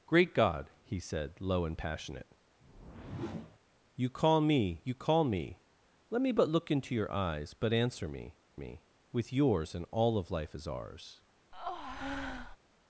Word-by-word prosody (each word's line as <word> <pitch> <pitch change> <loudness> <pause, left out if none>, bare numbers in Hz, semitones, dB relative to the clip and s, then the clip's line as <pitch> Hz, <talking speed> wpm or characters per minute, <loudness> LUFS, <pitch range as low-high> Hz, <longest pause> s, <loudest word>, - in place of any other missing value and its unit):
"Great 170 +1 +6
God!" - - +3
he - - -6
said, - - -6
low 95 -2 0
and 80 0 -4
passionate, - - -8 1.6
"you 125 0 0
call 160 +4 +5
me, 120 - +3
you 125 - -3
call 160 +5 +4
me! 95 - -3 0.4
Let 235 +3 +1
me 265 -1 +3
but 225 -9 +5
look 165 0 +1
into 135 -3 0
your 105 - -1
eyes 80 -7 -2
but 115 -1 0
answer 120 -5 +1
me 65 -4 -11 0.2
me 65 -4 -13 0.2
with 120 +1 -3
yours 135 - +3
and 85 -1 -6
all 115 -1 +3
of 90 -2 -5
Life 80 -4 -4
is - - -10
ours!" - - -10
115 Hz, 150 wpm, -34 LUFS, -, 1.6 s, Great